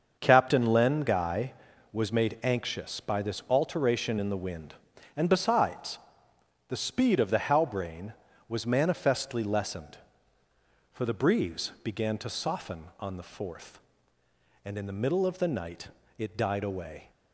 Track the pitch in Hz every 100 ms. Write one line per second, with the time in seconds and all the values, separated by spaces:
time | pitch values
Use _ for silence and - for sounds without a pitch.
0 | _ _ - 131 127 131 117 113 123 151
1 | 139 95 85 90 131 - - - _ 107
2 | 107 113 113 - 127 123 - - - -
3 | - 104 104 98 - 131 156 170 127 120
4 | - 107 101 98 92 82 78 - _ -
5 | - - 170 180 - 233 95 - - -
6 | - _ _ _ _ _ _ 127 - -
7 | 254 170 101 107 - 147 156 98 85 82
8 | 104 - _ _ _ 113 117 127 165 165
9 | 143 127 - 120 107 104 101 90 73 -
10 | - _ _ _ _ _ _ _ _ -
11 | 120 104 147 226 92 80 - - 117 98
12 | 110 110 120 - - 180 - 85 85 -
13 | 101 92 - - 98 80 - - _ _
14 | _ _ _ _ _ _ 101 104 101 98
15 | 127 180 185 - 175 113 85 87 - -
16 | _ - 107 101 101 101 101 95 80 76
17 | - _ _